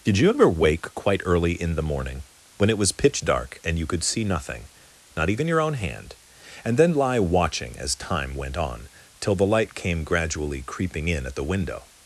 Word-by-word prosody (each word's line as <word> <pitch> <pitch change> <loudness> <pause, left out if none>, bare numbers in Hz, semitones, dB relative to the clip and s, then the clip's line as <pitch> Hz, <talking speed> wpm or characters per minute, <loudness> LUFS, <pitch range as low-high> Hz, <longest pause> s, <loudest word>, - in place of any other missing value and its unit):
Did 110 -3 +3
you - - +7
ever - - +7
wake 80 +2 +1
quite 100 -2 0
early 85 -1 +3
in 85 -1 -3
the 80 - -2
morning, 65 -2 -5 0.3
when 105 +2 +4
it 110 - 0
was 100 -3 +4
pitch - - +2
dark - - -1
and 80 0 -1
you 80 - -3
could 85 +1 -3
see 115 - +2
nothing, 95 -6 -5 0.5
not - - 0
even 130 +10 0
your 160 -1 +3
own 155 -1 0
hand; 100 - -8 0.5
and 115 +1 0
then 165 +4 +6
lie 130 -4 +2
watching 85 -9 0
as 70 -1 -1
time 70 0 -4
went 70 +1 -8
on 65 -8 -5 0.3
till 100 - +1
the 100 - +3
light 110 +2 +1
came 85 -4 -3
gradually 75 -4 -2
creeping 80 +2 -5
in 80 -7 -1
at - - -10
the - - -4
window? 95 -1 -4
85 Hz, 210 wpm, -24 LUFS, 75-100 Hz, 0.5 s, you